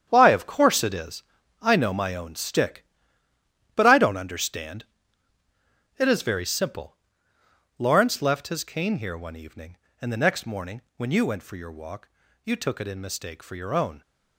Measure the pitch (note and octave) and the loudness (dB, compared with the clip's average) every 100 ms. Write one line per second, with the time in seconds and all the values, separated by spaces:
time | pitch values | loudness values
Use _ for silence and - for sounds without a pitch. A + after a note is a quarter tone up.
0 | _ A#3+ A#3+ G#2 - - C#4+ - A2 F#2 | _ 8 8 8 -2 4 4 4 -2 -4
1 | E2 - _ _ _ _ A3+ G#3+ A2 F#2+ | -10 -14 _ _ _ _ 2 2 2 0
2 | F#2+ F2+ E2+ D#2 - - A#2 - _ _ | -2 -4 -10 -10 -2 0 0 -6 _ _
3 | _ _ _ _ _ _ _ - A3 C4+ | _ _ _ _ _ _ _ 4 6 6
4 | B2+ F#2+ F#2 F2 - E2 D#2 G#2 - _ | 4 0 -8 -6 -6 -8 -10 -14 -16 _
5 | _ _ _ _ _ _ _ _ _ _ | _ _ _ _ _ _ _ _ _ _
6 | C4 A3+ - F#2+ F2+ - F#3 - D2 _ | 2 2 0 -2 -4 -4 -4 -6 -14 _
7 | _ _ _ _ _ _ _ _ A#2+ E3 | _ _ _ _ _ _ _ _ 2 4
8 | A#3+ - C#3+ C#3 - - - D#3 F#3 G3 | 4 0 -2 -2 -4 -8 -8 -6 -4 -4
9 | G#2 E2+ E2+ D#2+ D#2 - D#2+ F2 _ _ | -6 -8 -10 -12 -16 -16 -18 -20 _ _
10 | B2 A2 E3 - A#2 G2+ F2 A2+ _ _ | -8 0 0 -2 -8 -8 -8 -12 _ _
11 | B2 F#3 G#3+ G2 - F#2 E2+ D#2 D#2 G2 | -2 0 0 -4 -8 -14 -12 -14 -14 -14
12 | _ _ _ _ - A3+ - - G#2 F#2+ | _ _ _ _ -8 -4 -4 -4 -8 -8
13 | F#2+ - F2 D#2+ - F#2 F#2 D#3 A#2+ D2 | -10 -10 -12 -14 -14 -10 -4 -2 -4 -8
14 | _ _ _ | _ _ _